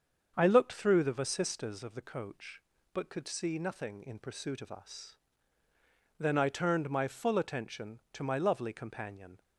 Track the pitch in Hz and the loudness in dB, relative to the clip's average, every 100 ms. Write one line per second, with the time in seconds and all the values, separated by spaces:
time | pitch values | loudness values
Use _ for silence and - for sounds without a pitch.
0 | _ _ _ - 175 233 - - 208 180 | _ _ _ 4 8 8 6 0 6 6
1 | 139 127 135 - 175 - 117 101 117 113 | 6 0 -2 0 -2 -4 -6 -6 -10 -10
2 | - 139 101 - - - _ _ _ 185 | -8 -8 -8 -12 -16 -18 _ _ _ -8
3 | 175 180 - - 170 160 170 - 117 101 | -6 -8 -8 -4 -2 -2 -4 -4 -8 -8
4 | 127 110 - - - 135 107 98 - - | -12 -10 -10 -8 -6 -6 -8 -14 -14 -16
5 | - _ _ _ _ _ _ _ _ _ | -16 _ _ _ _ _ _ _ _ _
6 | _ _ 151 147 139 - 175 170 143 139 | _ _ 2 4 2 2 2 2 2 0
7 | 135 - 233 208 - 131 110 - 107 113 | -2 -2 0 2 0 -6 -6 -10 -10 -12
8 | _ - 139 135 190 113 117 107 113 - | _ -6 -2 2 2 0 -4 -6 -10 -8
9 | 104 98 92 92 _ | -10 -10 -16 -20 _